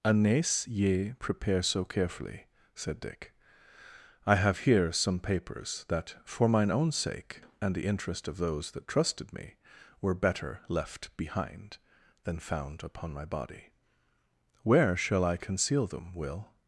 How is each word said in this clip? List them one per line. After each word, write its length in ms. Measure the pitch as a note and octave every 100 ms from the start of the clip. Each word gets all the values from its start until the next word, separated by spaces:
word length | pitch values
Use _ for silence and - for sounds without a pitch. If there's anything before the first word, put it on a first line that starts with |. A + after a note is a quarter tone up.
"Unless 640 | G#2+ G#2+ G#2+ B2+ E3+ - -
ye 460 | G#2+ G2 F#2 G2+ B2
prepare 420 | - G2 - F#2
so 220 | F2+ G2+
carefully," 640 | F#2 G#2 F2 - G1+ - _ _ _
said 280 | - - D2+
Dick, 320 | - - - _ _ _ - - - - - _
"I 100 | -
have 240 | G2+ G2+ F#2+
here 340 | - G#2+ E2+
some 260 | - - F2+
papers 680 | - F#2 - - - - -
that, 260 | E2 - -
for 240 | - - A#2
mine 240 | A2+ G2+
own 200 | G#2 D#3+
sake, 480 | - - - - - - _
and 140 | G2+
the 100 | F2+
interest 420 | G2 G2+ - E2 -
of 100 | D#2
those 340 | E2+ D2+ -
that 160 | - -
trusted 460 | C#3+ E3+ - -
me, 240 | - - _ - - - _
were 120 | G2
better 480 | F#2 G2 - - - -
left 460 | E2 D#2 - - -
behind 600 | D#2+ - D2 - G#2 - _ _ _ _
than 160 | - E2
found 440 | - D#2 C#2 D#2
upon 300 | D#2 - E2
my 120 | C#2+
body. 460 | D#2 D#2 A#1+ - - _ _ _ _ _ _ _ _ _
Where 320 | A2 C#3 A#2+
shall 300 | F2+ - G2
I 100 | F2
conceal 520 | F2 - F#2+ - C#3+ A2+
them, 260 | C2 E2+
Will?" 340 | F2+ C#2+ E2 G#2+ _